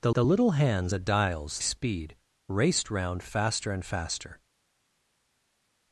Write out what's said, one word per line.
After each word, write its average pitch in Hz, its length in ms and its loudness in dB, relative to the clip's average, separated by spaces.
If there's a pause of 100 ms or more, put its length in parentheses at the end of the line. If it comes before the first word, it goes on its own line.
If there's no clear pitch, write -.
The 120 120 2
the 120 120 4
little 208 260 4
hands 104 440 2
the 98 100 0
dials 92 640 0
speed 85 560 -4 (320)
raced 110 440 0
round 90 320 -2
faster 107 500 -2
and 95 100 -4
faster. - 600 -8 (1500)